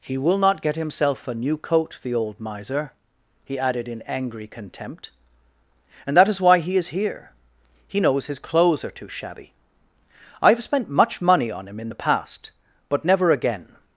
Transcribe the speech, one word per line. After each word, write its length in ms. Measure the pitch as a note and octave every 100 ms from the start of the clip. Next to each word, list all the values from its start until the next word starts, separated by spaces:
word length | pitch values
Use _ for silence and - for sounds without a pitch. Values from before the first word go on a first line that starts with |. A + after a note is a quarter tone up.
"He 160 | - C3
will 220 | C#3+ G3
not 220 | G3 F#3
get 120 | D3+
himself 520 | D3+ D#3 - C#3+ C3+ -
a 80 |
new 220 | A#2 B2+ D3+
coat, 420 | - E3 D#3+ -
the 120 | B2+
old 240 | A#2+ A2 G2+
miser!" 540 | A2 G#2 G#2 C#3 D3 _ _ _ _ _
he 160 | - C3+
added 280 | C3 B2 A#2+
in 140 | A2+
angry 440 | - C3+ B2+ A2 G#2+
contempt. 640 | - G2+ - A2 E3 - _ _ _ _ _ _ _ _ - -
"And 100 | D3+
that 100 | G3
is 140 | G3+
why 180 | F3+ F3+
he 160 | D#3+
is 120 | F#3+ F3
here. 460 | E3+ G#3 - - _ _ _ _ _ _
He 120 | G3
knows 260 | E3+ C#3
his 140 | C3 C#3
clothes 460 | - D#3+ F3 D3+
are 60 | G#2
too 200 | - G2
shabby. 420 | - F#2+ F2 - _ _ _ _ _ _ _ - -
I 80 | E3
have 120 | A#3+
spent 240 | - C#4 G#3
much 320 | C#3+ A3+ -
money 320 | F3 F3 A#2
on 160 | F#2 G2
him 100 | G#2
in 120 | A2+
the 80 | -
past, 560 | D#3 A#2 - - - _ _ _ _
but 140 | C#3+
never 280 | E3 F#3 F3+
again." 460 | C#3 B2 G2 E2+ - _